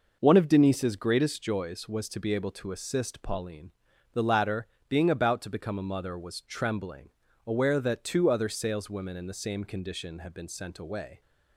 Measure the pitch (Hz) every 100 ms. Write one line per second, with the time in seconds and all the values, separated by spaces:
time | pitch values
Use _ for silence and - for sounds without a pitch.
0 | _ _ 139 190 156 151 143 135 127 101
1 | 113 123 147 - - 101 85 92 - 107
2 | 104 107 107 104 98 - 98 92 - 135
3 | 120 - - 95 90 78 80 _ _ _
4 | _ 120 113 113 104 107 - _ _ 139
5 | 170 139 117 120 107 104 - 101 95 95
6 | 92 87 87 - _ - 117 110 92 71
7 | 78 _ _ _ - 117 135 143 123 117
8 | - 175 175 117 107 - 113 107 101 101
9 | 92 90 90 98 110 101 98 98 92 87
10 | 90 82 87 85 85 - 90 85 80 104
11 | 71 - _ _ _